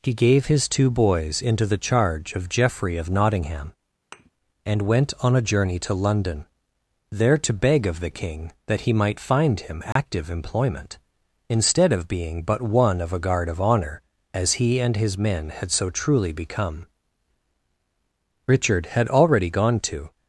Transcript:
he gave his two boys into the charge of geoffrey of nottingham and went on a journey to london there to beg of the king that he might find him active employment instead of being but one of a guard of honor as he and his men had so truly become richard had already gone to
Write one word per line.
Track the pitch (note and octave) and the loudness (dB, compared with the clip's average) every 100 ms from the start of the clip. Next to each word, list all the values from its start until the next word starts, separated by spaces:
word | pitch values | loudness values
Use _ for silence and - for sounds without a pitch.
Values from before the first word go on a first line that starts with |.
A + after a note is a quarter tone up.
he | - | -4
gave | A2+ A#2+ C#3 - | 2 4 4 4
his | D3+ - | 0 0
two | - C3+ | 2 2
boys | A#2+ G#2+ F2 D#2 D2 | 4 2 2 -2 -4
into | A#2+ A2 G#2+ | -2 0 0
the | G2+ | -2
charge | - B2 G2 D#2 D#2+ | 0 2 2 -2 -8
of | F#2+ F2+ | -8 -4
geoffrey | - B2 - G2 E2+ | 0 0 0 -4 -4
of | E2 | -2
nottingham | F#2+ G#2+ G2+ D2+ D#2 D2 _ _ _ _ - _ _ _ _ | 2 2 2 -4 -8 -12 _ _ _ _ -20 _ _ _ _
and | G#2+ G#2+ | -2 0
went | G2+ A#2 C#3+ - | 2 2 2 0
on | B2+ B2+ | 2 2
a | |
journey | G#2 G#2 F#2+ F2+ | 2 2 2 -2
to | - | -2
london | F#2+ G2+ G#2+ F#2+ D2+ C#2+ _ _ _ _ _ _ | 0 2 0 -2 -6 -12 _ _ _ _ _ _
there | G#2 A2+ D3+ | 0 4 4
to | - | 2
beg | G2+ B2+ D3+ G2+ | 0 2 2 0
of | E2 | -4
the | E2+ | -8
king | - F2 D#2 E2 _ - | -6 -8 -8 -12 _ -4
that | G#2+ | -2
he | - | 0
might | A2 G#2 G#2+ | 2 0 -2
find | - C3 D#3 G2 | 0 2 2 0
him | - D#2+ - | -4 -12 -4
active | C3 - F2+ D#2 | -4 -2 -6 -4
employment | E2+ D#2 A2+ C3 C#2 C#2+ - _ _ _ _ _ | -8 -4 -2 -2 -4 -12 -20 _ _ _ _ _
instead | A2+ - - F3+ | 0 2 2 2
of | G2+ D#2+ | 2 -2
being | F2+ E2 E2 | -6 -4 -6
but | E2 G#2+ | -2 -2
one | A#2 A2+ A#2+ F2+ | 2 2 4 2
of | E2+ | -2
a | F2+ | -4
guard | F#2 F2+ E2 | 0 0 -2
of | D#2+ | 0
honor | G2+ A2+ D2+ D2+ _ _ _ | 2 2 0 -10 _ _ _
as | - F#2 | -4 -2
he | - A#2+ B2+ | 0 0 0
and | A#2+ G#2 | 0 0
his | A2 F#2+ | -2 0
men | G#2+ F2 D#2 | -2 -2 -6
had | - F#2+ | -10 -6
so | - F#2 | -4 -4
truly | - - C#3 F2+ | -4 0 0 0
become | D#2+ E2 - F#2+ D#2+ E2+ _ _ _ _ _ _ _ _ _ _ _ _ _ _ _ - | -6 -8 -6 -6 -8 -16 _ _ _ _ _ _ _ _ _ _ _ _ _ _ _ 2
richard | C3 - F#2 E2 | 2 4 0 0
had | B2 A#2 | 0 2
already | C3 E3 A#2+ F2+ | 4 6 4 2
gone | G2 A2+ A#2 | 0 2 0
to | - D2+ D2+ _ | -4 -8 -12 _